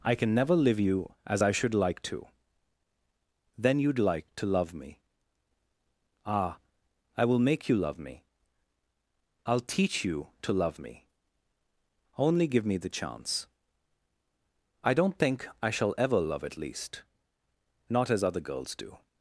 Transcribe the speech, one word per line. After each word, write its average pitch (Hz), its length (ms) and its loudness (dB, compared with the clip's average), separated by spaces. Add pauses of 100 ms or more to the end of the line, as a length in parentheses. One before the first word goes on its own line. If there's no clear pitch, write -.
I 120 120 2
can 113 180 0
never 139 220 4
live 127 240 4
you 95 340 0 (140)
as 104 160 2
I 104 100 4
should 113 220 0
like 92 300 0
to.' - 240 -10 (1300)
'Then 131 220 2
you'd 139 200 0
like 87 360 0
to - 100 -4
love 90 280 0
me. 73 280 -16 (1200)
Ah, 98 340 -2 (580)
I 120 80 4
will 123 140 2
make 143 280 2
you 127 80 4
love 76 220 -2
me.. 67 260 -14 (1200)
I'll 120 140 2
teach - 460 -2
you 76 240 -4 (140)
to 104 100 -2
love 85 260 0
me! 58 300 -16 (1080)
Only 165 300 4
give 123 180 2
me 101 120 2
the 87 120 -4
chance.' - 580 -8 (1400)
'I 127 100 2
don't 175 260 2
think 135 280 0 (160)
I 110 80 0
shall 104 260 0
ever 127 220 2
love 76 240 -2
at 71 140 -10
least, - 460 -10 (840)
not 123 220 0
as 101 120 2
other 90 180 0
girls 67 340 -8
do.' - 240 -16 (220)